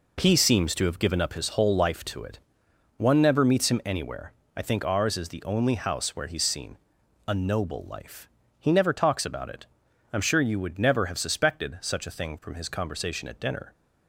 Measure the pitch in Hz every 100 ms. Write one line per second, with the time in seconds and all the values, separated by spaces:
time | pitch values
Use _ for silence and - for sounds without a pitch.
0 | _ - 185 170 - 110 82 - 92 85
1 | 98 87 82 85 - - 107 95 87 87
2 | - - 57 - _ _ _ _ _ _
3 | 113 147 151 139 127 127 - 120 98 92
4 | 64 58 - _ _ - - 110 76 95
5 | 107 90 82 82 - 107 123 110 98 67
6 | - - 76 82 - 76 55 - _ _
7 | _ _ - 101 92 107 92 60 87 -
8 | - - - _ _ _ 151 180 185 -
9 | 160 143 - 67 64 - - _ _ _
10 | _ 107 - 165 127 104 90 85 123 127
11 | 87 87 - - 156 - 73 82 - 95
12 | - - 82 76 - 82 82 - 85 78
13 | 90 80 65 - 123 - - _ _ _